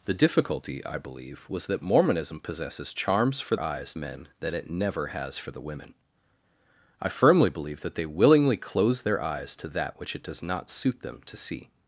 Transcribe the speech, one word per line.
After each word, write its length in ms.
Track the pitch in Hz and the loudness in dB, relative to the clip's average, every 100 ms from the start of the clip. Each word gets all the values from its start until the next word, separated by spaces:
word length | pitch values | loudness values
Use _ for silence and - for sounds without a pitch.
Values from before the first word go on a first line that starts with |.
The 80 | - | -2
difficulty, 680 | 92 160 - - 71 - 67 | 2 4 4 0 -4 -6 -8
I 140 | - 69 | -6 -8
believe, 480 | 69 64 65 73 - | -8 -12 -14 -16 -8
was 200 | 90 - | -6 -2
that 160 | 95 | -4
Mormonism 560 | 87 113 175 85 78 78 | 4 4 4 0 -2 -8
possesses 540 | - 80 69 - 71 | -8 -6 -6 -6 -6
charms 460 | - - 101 123 135 | -4 0 2 2 -2
for 160 | - 104 | -2 -2
eyes 340 | 82 71 73 | -2 -4 -6
men 340 | 80 71 65 78 _ | -8 -8 -10 -16 _
that 120 | 82 | -4
it 160 | 80 - | -4 -6
never 380 | 87 101 82 73 | -2 -2 -2 -6
has 320 | 78 69 - | -6 -6 -6
for 100 | - | -8
the 120 | 69 | -10
women. 320 | 73 73 - _ _ _ _ _ _ _ _ _ _ _ | -10 -10 -12 _ _ _ _ _ _ _ _ _ _ _
I 80 | 98 | -6
firmly 400 | - 131 175 101 | 6 8 8 6
believe 320 | 78 76 73 | 2 -6 -6
that 140 | 85 | -6
they 100 | - | -4
willingly 520 | 80 78 123 151 143 110 | -6 6 8 8 6 2
close 440 | - - 107 123 | 0 2 2 2
their 200 | - 98 | 0 0
eyes 340 | 78 71 71 | -2 -4 -6
to 120 | - 80 | -10 -6
that 300 | 78 73 - | -4 -4 -6
which 160 | - | -10
it 80 | - | -8
does 200 | - - | -8 -8
not 260 | 85 90 - | -4 -4 -2
suit 320 | - 135 - | 0 0 -2
them 200 | 69 60 | -10 -10
to 120 | - - | -10 -4
see. 320 | - 67 65 _ | -4 -4 -12 _